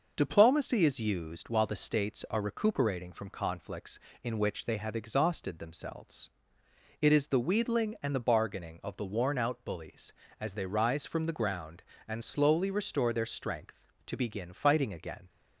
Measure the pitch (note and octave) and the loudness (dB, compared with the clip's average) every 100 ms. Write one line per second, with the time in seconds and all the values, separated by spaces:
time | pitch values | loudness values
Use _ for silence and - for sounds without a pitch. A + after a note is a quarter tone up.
0 | _ - C#3+ - A3+ D4 - A#3 D#3 - | _ -2 2 8 8 6 2 4 4 2
1 | G#2+ F#2 D#2+ E2+ - A2+ A2 G2+ - A2 | 0 0 -4 -8 -2 0 2 -2 -2 0
2 | G2+ - - A2 G2+ - G#3+ - A2+ F2+ | 0 -4 -4 -2 -2 0 0 2 0 0
3 | F2+ F2+ G2 - F#2+ F2+ - E2+ - - | -8 -10 -12 -4 -2 -2 -6 -8 -8 -14
4 | - - A#2+ A2+ G#2 - - G#2+ A2 A2 | -16 -8 -4 0 0 0 -4 -2 -2 -4
5 | G#2 C3+ E3 E3 - E2 E2 D#2 E2+ - | -2 2 2 0 -6 -8 -10 -8 -10 -10
6 | - - - _ _ _ _ _ _ _ | -14 -12 -14 _ _ _ _ _ _ _
7 | D3+ D3+ C#3+ B2+ C3 G#3+ A#3 A#3 G#3+ - | 4 4 4 2 4 0 2 0 0 -4
8 | C#3+ C#3 A#2 A2+ A2 F#2+ E2 E2 G#2 - | -2 0 4 4 4 -4 -8 -8 -8 -6
9 | G2 G#2+ C3 C#3+ A#2+ B2 - F2+ D#2+ - | -2 0 0 0 -2 -4 -6 -6 -8 -12
10 | - _ - - G#2+ G2+ F#2+ G#2 A2+ C#3+ | -14 _ -20 -8 -6 -4 -2 2 2 0
11 | - D#3+ D#3+ D3+ G#2 F#2 D#2+ E2+ _ - | -2 -2 -2 0 0 0 -8 -14 _ -20
12 | - A2+ - - D3 D#3+ G3 G3 - - | -8 -6 -4 2 4 4 0 -2 -2 0
13 | A#2+ A#2 A2+ - - D#2+ F2+ - _ _ | 2 0 -2 -4 -4 -6 -8 -20 _ _
14 | - A#2 A#2+ G#2 F2 F#2 C#3+ D3+ B2+ E2+ | -8 -4 -2 -4 -8 0 2 4 0 -4
15 | F2 F2 F#2+ _ _ _ | -8 -10 -16 _ _ _